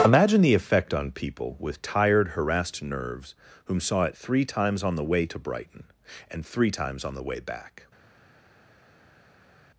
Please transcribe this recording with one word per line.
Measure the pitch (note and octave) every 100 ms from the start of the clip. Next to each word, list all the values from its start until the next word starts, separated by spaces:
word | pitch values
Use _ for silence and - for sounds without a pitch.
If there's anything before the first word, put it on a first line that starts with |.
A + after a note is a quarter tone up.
Imagine | A2+ C3+ G#3 G#3+
the | E3
effect | G2+ - G2 -
on | D#2 C#2+
people | - C#2 - A#1+ C2+
with | D2 D2
tired, | - G2+ G#2 G#2 F#2+
harassed | E2+ D2+ E2+ F2+ -
nerves | D2 C#2 B1 B1+ C2 - - -
whom | - F2+
saw | - G2
it | E2 -
three | - C3
times | C3+ - G2+ G2
on | G2
the | E2+
way | D2+ F2 E2
to | -
Brighton | C2 A#1+ - - - _ - - -
and | E2
three | D#2+ A#2+ A#2
times | - C#2 C2+
on | C#2
the | C2+
way | C2+ B1
back. | B1+ A#1 - - - _ _ _ _ _ _ _ _ _ _ _ _ _ _ _ _ _ _